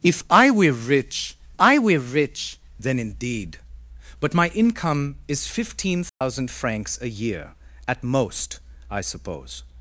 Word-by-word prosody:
If 175 -1 +4
I 240 +5 +10
were 200 - +5
rich 120 - -1 0.2
I 265 +5 +9
were 210 - +4
rich, 125 - -3 0.2
then 130 -1 -1
indeed; 110 -6 -7 0.6
but - - -2
my 175 0 +4
income 155 -11 0
is 145 -2 0
fifteen 195 -6 -3
thousand 130 -6 -4
francs 110 -5 -4
a 120 -1 -6
year 105 -7 -7 0.3
at - - -3
most, 125 - 0 0.3
I - - -5
suppose." - - -8
130 Hz, 135 wpm, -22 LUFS, 110-175 Hz, 0.6 s, I